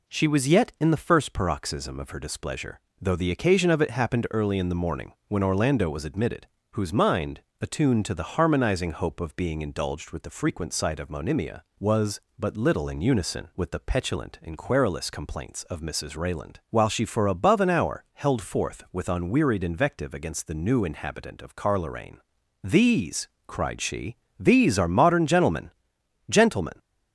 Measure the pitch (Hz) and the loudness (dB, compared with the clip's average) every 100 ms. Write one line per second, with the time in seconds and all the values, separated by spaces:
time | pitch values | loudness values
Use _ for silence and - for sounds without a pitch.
0 | _ - 156 147 131 180 247 _ 156 160 | _ 0 2 2 6 4 4 _ 2 2
1 | - 170 - - 90 73 - 71 69 67 | 4 2 4 -2 -2 -2 -4 -8 -8 -10
2 | 69 76 73 - 71 65 - 50 _ _ | -8 -8 -10 -8 -8 -8 -10 -14 _ _
3 | 95 87 90 87 165 190 175 156 151 117 | -2 0 0 0 4 4 4 2 2 0
4 | 117 120 113 110 104 98 90 87 87 69 | 0 0 0 0 0 0 0 0 -2 -4
5 | 50 _ _ 104 95 95 120 135 85 73 | -8 _ _ 0 2 2 2 2 0 -2
6 | 73 76 113 - - _ _ - 90 104 | -6 -2 -2 -2 -14 _ _ -6 -2 2
7 | 208 110 73 71 _ _ 101 - 147 117 | 2 2 -4 -10 _ _ -8 0 2 2
8 | 101 85 80 - 165 143 117 92 87 - | 0 -4 -4 0 2 4 2 0 -2 -2
9 | 85 - 82 - 87 78 76 71 71 76 | -4 -2 -8 -4 -4 -2 -6 -4 -4 -4
10 | - 82 - - 156 - 82 - 90 73 | -8 -12 -12 -4 -4 -4 -6 -2 -4 -4
11 | 73 73 85 151 71 50 _ _ 101 110 | -8 -6 -2 -2 -4 -10 _ _ 0 2
12 | 107 - _ - 104 104 131 175 73 69 | 0 -4 _ -6 -6 0 0 0 -2 -2
13 | 101 120 82 - - - 87 - - 131 | 2 2 0 -8 -10 -6 -4 -6 -2 -2
14 | - 80 50 - 80 78 - 131 117 73 | -2 -6 -8 -14 -14 -12 -2 2 2 0
15 | - - 73 - 62 - - 82 78 - | -6 -8 -8 -8 -10 -14 -10 -8 -6 -6
16 | 73 78 87 82 50 - _ 110 110 - | -8 -4 -4 -4 -8 -18 _ 2 2 2
17 | 107 - 101 90 175 214 185 170 87 - | -2 0 0 2 2 4 4 2 0 -4
18 | _ - 143 123 - 120 80 - - 90 | _ -2 0 0 -2 -2 -2 -6 -10 -6
19 | 87 87 87 127 147 104 87 82 139 - | -2 -2 0 2 2 2 -2 0 -2 -2
20 | 69 73 78 85 - 78 90 131 87 71 | -10 -8 -8 -8 -6 -4 0 2 0 -4
21 | 71 67 64 52 65 - 104 101 78 60 | -10 -10 -14 -16 -18 -4 0 0 -2 -8
22 | 50 - _ _ _ _ 95 151 247 208 | -14 -20 _ _ _ _ 2 4 6 4
23 | 85 - - _ - - 71 58 - 60 | 0 -8 -10 _ -12 -4 -4 -4 -6 -6
24 | 76 - _ - 98 202 208 101 85 95 | -8 -10 _ 0 4 6 6 4 2 6
25 | 165 170 160 175 143 76 - _ _ _ | 6 4 4 4 4 2 -6 _ _ _
26 | _ _ - 190 226 104 78 - _ _ | _ _ 0 4 4 4 -6 -8 _ _
27 | _ | _